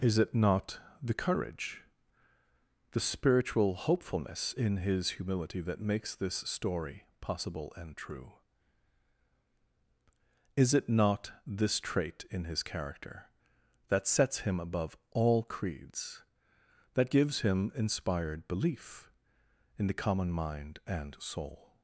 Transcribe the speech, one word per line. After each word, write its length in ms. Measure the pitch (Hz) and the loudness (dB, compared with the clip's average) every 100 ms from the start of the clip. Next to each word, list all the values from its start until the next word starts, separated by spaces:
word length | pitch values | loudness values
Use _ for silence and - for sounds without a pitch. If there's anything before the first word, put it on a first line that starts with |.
Is 160 | 123 107 | 4 4
it 160 | 110 | 4
not 460 | 117 107 95 - - - - | 6 6 4 0 -16 -18 -10
the 140 | 117 | -4
courage 720 | 110 - 180 53 - - - - _ _ _ _ _ _ _ _ _ _ | -2 0 0 -2 -6 -10 -10 -18 _ _ _ _ _ _ _ _ _ _
the 80 | 120 | -2
spiritual 760 | - - 143 127 123 117 101 | -2 0 4 4 4 2 2
hopefulness 760 | 90 - 180 - 87 67 - - | 2 0 0 0 -6 -6 -6 -6
in 260 | - 110 98 | -2 0 0
his 340 | 95 92 87 | 2 0 0
humility 500 | - 92 95 80 92 | -4 -4 -4 -4 -6
that 180 | 85 80 | -6 -4
makes 360 | 104 107 - | -2 -2 -2
this 200 | - 95 | -6 -4
story 720 | - - - 104 87 76 67 _ _ | -4 -6 -4 -2 -2 -4 -10 _ _
possible 500 | - 87 - 82 76 | -8 -6 -6 -6 -8
and 200 | - 82 | -10 -12
true? 440 | 73 - 69 64 - _ _ _ _ _ _ _ _ _ _ _ _ _ _ _ _ _ _ _ _ _ | -12 -10 -12 -12 -20 _ _ _ _ _ _ _ _ _ _ _ _ _ _ _ _ _ _ _ _ _
Is 180 | - 127 | 2 4
it 160 | 139 - | 4 4
not 420 | 113 104 101 - - | 4 4 2 -6 -16
this 340 | - 101 107 - | -10 0 0 0
trait 460 | - 98 80 - - | -2 -2 -2 -8 -8
in 140 | 92 | -6
his 180 | 82 78 | -4 -6
character 640 | - 87 73 - - - - _ _ _ _ _ _ | -6 -6 -6 -10 -14 -16 -18 _ _ _ _ _ _
that 180 | 98 - | 0 2
sets 320 | - 131 - | 4 4 2
him 200 | 107 90 | -2 -2
above 380 | 85 87 80 - _ | -2 -2 -4 -8 _
all 320 | 113 117 117 | 2 4 4
creeds 800 | 113 - 95 69 67 - - - _ _ _ _ _ _ _ | 0 -4 -4 -4 -10 -10 -10 -14 _ _ _ _ _ _ _
that 160 | - 127 | 0 4
gives 320 | 139 147 - | 6 4 2
him 280 | 104 95 101 - | 2 2 2 0
inspired 720 | 110 - - 87 82 78 - | -2 -2 0 0 -2 -6 -6
belief 640 | 90 160 135 - - - _ _ _ _ _ _ - | -2 0 -2 -12 -18 -20 _ _ _ _ _ _ -4
in 80 | 98 | -2
the 80 | |
common 380 | 98 110 95 90 | 0 0 2 2
mind 480 | 85 78 73 73 - - | 0 -2 -6 -10 -14 -6
and 360 | 90 73 67 | -6 -6 -12
soul? 540 | - - 71 71 - _ | -10 -8 -8 -12 -20 _